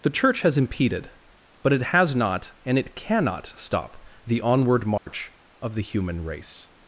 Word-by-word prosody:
The 150 - +4
church 255 - +3
has 165 -5 +4
impeded, 130 -4 0 0.5
but 135 - +4
it 135 -2 +2
has 175 +1 +4
not 105 -7 -1
and 130 +1 +3
it 130 - -6
cannot - - -1
stop - - -4 0.2
the 115 0 0
onward 125 -1 +3
march 105 -1 -4 0.3
of 115 -2 -6
the 110 - -1
human 95 -5 -4
race. 80 - -7
120 Hz, 165 wpm, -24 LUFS, 105-135 Hz, 0.5 s, The